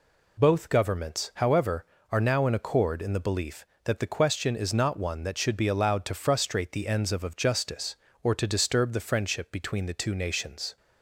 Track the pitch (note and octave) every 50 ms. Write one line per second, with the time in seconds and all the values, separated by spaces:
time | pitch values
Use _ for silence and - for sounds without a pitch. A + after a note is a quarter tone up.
0 | _ _ _ _ _ _ _ - C#3 D3+ E3 D#3+ - - - A#2+ G#2+ G2+ G2 E2+
1 | E2 D#2+ D#2 - - - _ - B2 B2 C#3+ F3 C#3 G#2+ E2+ E2 - _ _ _
2 | _ _ - A2 A2 B2 C3 C#3 C#3 B2+ A#2 G#2 - - - C3+ G#2 D#2+ E2 E2
3 | G2 G2+ G2 G2 F2+ G#2 F#2+ F#2 E2 D2+ - - - _ _ _ _ - A2 -
4 | B2+ - - - D#3 D3+ - - - C3+ A#2+ G#2+ G#2+ F#2 G#2 A2+ B2+ C#3+ - -
5 | F#2+ E2+ E2 D#2+ D#2+ F#2 F#2 - - B2+ A2 F#2+ A2 G2+ G2 G2 G#2+ G#2+ G#2 G2+
6 | - - G2 - - - C#3 C3 - - - G2+ F2 - - G#2 F2+ G2+ G#2+ G#2+
7 | G#2+ F#2 G2+ F2+ F2+ F2 E2 - - B2+ A#2+ - - - - - - - - _
8 | _ _ _ _ - A#2 A2+ - A#2+ G#2 G#2+ G2 - - - B2 B2 B2 A2+ G#2+
9 | - - B2+ A2 G#2 - - - F2 _ - F#2+ - - - G2+ F#2 F2+ E2+ -
10 | - G#2+ G2 F#2 F#2 F2 D#2+ - - D2+ C#2+ - - - - _ _ _ _ _